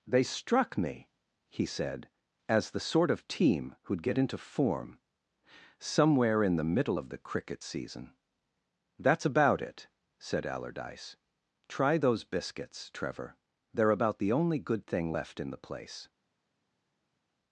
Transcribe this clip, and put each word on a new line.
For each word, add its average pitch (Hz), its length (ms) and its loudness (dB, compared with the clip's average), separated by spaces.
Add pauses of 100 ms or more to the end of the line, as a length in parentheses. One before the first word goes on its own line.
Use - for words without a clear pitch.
"They 127 160 4
struck - 560 0
me," 92 320 -4 (360)
he - 200 -4
said, 67 420 -6 (400)
"as 110 220 2
the 98 80 -6
sort 160 320 2
of - 160 -2
team 78 560 0
who'd - 180 -4
get - 160 -2
into 131 200 0
form 85 640 -2 (760)
somewhere 123 680 4
in 92 120 4
the 80 80 2
middle 90 360 0
of 67 120 -8
the 71 100 -10
cricket - 460 -8
season." 64 500 -10 (840)
"That's 131 260 2
about 131 380 4
it," - 260 -12 (300)
said - 260 -4
Allardyce. 64 720 -10 (500)
"Try 143 300 0
those 127 280 2
biscuits, - 640 -8
Trevor. 65 460 -8 (360)
They're 110 180 4
about 107 280 0
the 104 140 0
only 160 260 0
good 107 280 -4
thing 82 280 -2
left 78 280 -6
in 69 120 -6
the 65 120 -14
place." - 440 -14 (1400)